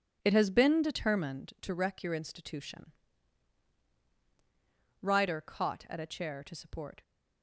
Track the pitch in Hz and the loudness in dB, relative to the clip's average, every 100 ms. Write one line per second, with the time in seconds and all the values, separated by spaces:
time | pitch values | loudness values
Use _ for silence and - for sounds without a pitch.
0 | _ _ 208 214 202 190 277 320 302 - | _ _ 4 4 6 6 6 6 2 0
1 | 220 208 147 135 - _ - 175 190 - | 0 0 -2 -6 -12 _ -8 -2 -2 -4
2 | 175 160 156 - - 147 - - - _ | -6 -6 -6 -14 -12 -10 -10 -14 -18 _
3 | _ _ _ _ _ _ _ _ _ _ | _ _ _ _ _ _ _ _ _ _
4 | _ _ _ _ _ _ _ _ _ _ | _ _ _ _ _ _ _ _ _ _
5 | 190 196 196 160 - - 170 - - 165 | 0 2 2 -2 -8 -4 -4 -4 -10 -10
6 | 160 - 165 139 143 160 - 165 147 - | -8 -6 -6 -8 -12 -14 -12 -10 -10 -14
7 | _ _ _ _ | _ _ _ _